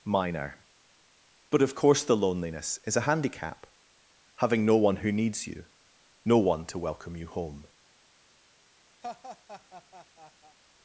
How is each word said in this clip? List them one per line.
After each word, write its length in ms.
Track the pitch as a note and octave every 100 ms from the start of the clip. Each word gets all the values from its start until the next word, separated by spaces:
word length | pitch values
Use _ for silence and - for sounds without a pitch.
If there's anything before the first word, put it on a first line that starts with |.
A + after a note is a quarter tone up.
(Minor.) 600 | G#2 G2+ F2+ E2 C#2+ - _ _ _ _ _ _ _ _ _
"But 100 | C#3+
of 140 | C3+
course 280 | - C#3+ C#3
the 140 | - A2
loneliness 640 | G2 F2+ E2+ D#2+ - -
is 120 | - A2+
a 80 |
handicap. 640 | B2+ D#3 C#3 - D#2+ - - _ _ _ _ _ _ -
Having 280 | A#2+ A#2
no 100 | A2
one 220 | A2 G#2 G2
who 140 | G#2
needs 340 | G#2 A2+ G#2
you, 200 | - E2+ E2+ _ _ _ _ _
no 140 | A2 A#2
one 260 | F#2 D#2+ E2
to 120 | F#2
welcome 360 | E2+ D#2 -
you 120 | E2+ E2+
home. 400 | F#2+ E2 C#2+ D2+ _ _ _ _ _ _ _ _ _ _ _ _ _ A#3+ A3 C4 A3+ _ G3 _ F#3 _ F#3 E3 _ D#3 _ D3+ D3+ _ _